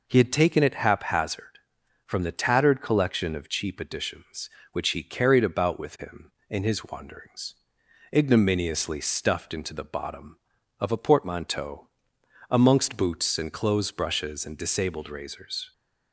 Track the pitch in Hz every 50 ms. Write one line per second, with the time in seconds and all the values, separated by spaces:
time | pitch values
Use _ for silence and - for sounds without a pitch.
0 | _ _ - 127 123 120 - 147 156 170 - 156 151 131 - - - 110 101 -
1 | - - 92 82 80 78 - - - - _ - _ _ _ _ _ _ _ _
2 | _ - - 95 90 82 - - - 123 123 127 143 147 139 131 - - 113 101
3 | 92 90 - - 92 82 78 76 78 - - - - 98 87 - - - 76 71
4 | - - - 80 - _ - - - - _ - - _ _ 87 82 - - 85
5 | 80 _ - - 123 131 135 127 110 92 82 95 90 90 - - 78 78 - -
6 | - - - - 80 - _ _ _ _ 113 101 92 113 107 - - - - 71
7 | 71 69 73 - - - _ - - - - _ _ _ _ _ _ _ _ _
8 | - _ - 151 151 135 123 113 104 95 95 90 87 82 78 - - - 78 71
9 | - - - - - 98 90 82 - _ - 78 76 - 78 76 69 - - 69
10 | 73 76 - 73 71 76 80 _ _ _ _ _ _ _ _ _ 110 95 113 104
11 | - - 151 135 - 90 87 87 80 - - - 69 73 71 - _ _ _ _
12 | _ _ _ _ _ _ _ - - _ 123 123 123 127 135 131 - - - -
13 | 98 90 80 - - - - - 80 80 - - - 107 104 104 98 - - -
14 | 85 80 80 - - 76 78 73 - 80 78 73 85 - - - 95 92 80 78
15 | 76 73 73 71 71 71 - - - _ - - - - _ _ _ _ _ _
16 | _ _